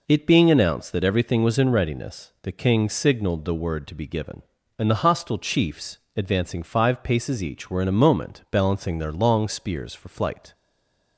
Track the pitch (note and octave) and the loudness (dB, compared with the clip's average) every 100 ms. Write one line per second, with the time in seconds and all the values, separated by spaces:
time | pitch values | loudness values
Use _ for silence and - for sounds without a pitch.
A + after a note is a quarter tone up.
0 | - D3 D3 E3+ E3+ D3 F2+ B1+ - F2+ | 0 0 6 6 8 6 4 0 -4 0
1 | F#2 A2 - A#2 A2+ A2 C3 A#2 D#2+ C2 | 2 2 0 2 2 2 2 2 0 -4
2 | G1+ - - _ - - B2+ A2+ G#2+ - | -10 -14 -20 _ -12 -2 0 2 0 0
3 | D3+ B2 G2 E2 D#2+ E2 E2 D#2 C#2+ D2+ | 0 0 -2 -2 -4 -4 -2 -4 -6 -12
4 | D#2 D#2+ C#2+ - _ _ _ - A2 A2 | -8 -8 -8 -14 _ _ _ -4 0 2
5 | E3+ E3+ - G#2+ - - E2+ - - - | 2 0 -4 -8 -4 -2 -2 -6 -16 -18
6 | _ - F#2+ F#2+ F2 F2 - A2+ A#2 B2+ | _ -6 -2 -2 -2 -8 -4 0 0 0
7 | - A#2+ - B2 E2 B1+ - F#2 F#2+ G2 | -2 -2 -2 -6 -6 -8 -6 -2 0 4
8 | D3+ G2 A#1 - _ G#2 F#2+ G2 - E2 | 4 2 -4 -16 _ 0 0 -2 -4 -4
9 | D#2 D#2+ A#2 A2 G#2+ - A2 D#2 A#1+ - | -6 0 2 2 0 -6 -6 -6 -8 -16
10 | - - G2+ - - _ _ _ _ _ | -20 -6 -6 -6 -18 _ _ _ _ _
11 | _ | _